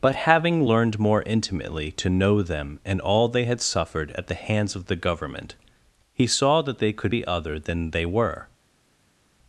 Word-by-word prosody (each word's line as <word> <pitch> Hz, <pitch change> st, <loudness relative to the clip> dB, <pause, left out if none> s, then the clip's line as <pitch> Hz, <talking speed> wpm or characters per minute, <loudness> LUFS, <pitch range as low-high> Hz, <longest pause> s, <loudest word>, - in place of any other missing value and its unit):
But 135 Hz, 0 st, +4 dB
having 165 Hz, 0 st, +4 dB
learned 115 Hz, -3 st, +3 dB
more 105 Hz, -1 st, +2 dB
intimately 85 Hz, -8 st, -3 dB
to 95 Hz, -, -3 dB
know 95 Hz, +3 st, +3 dB
them 75 Hz, -5 st, -6 dB
and 95 Hz, -1 st, -2 dB
all 110 Hz, +4 st, +3 dB
they 120 Hz, +1 st, 0 dB
had 120 Hz, 0 st, -1 dB
suffered 120 Hz, -, -2 dB
at -, -, -9 dB
the -, -, -4 dB
hands 105 Hz, -2 st, -2 dB
of 95 Hz, -3 st, -10 dB
the 100 Hz, -, -2 dB
government, 85 Hz, -2 st, -5 dB, 0.6 s
he 125 Hz, -, +2 dB
saw 140 Hz, +7 st, +4 dB
that 135 Hz, -7 st, -6 dB
they 105 Hz, 0 st, +1 dB
could 110 Hz, -, -4 dB
be 120 Hz, 0 st, -1 dB
other 80 Hz, -3 st, -4 dB
than 85 Hz, +1 st, -5 dB
they 85 Hz, +1 st, -1 dB
were. 110 Hz, +5 st, -2 dB
105 Hz, 185 wpm, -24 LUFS, 85-120 Hz, 0.6 s, But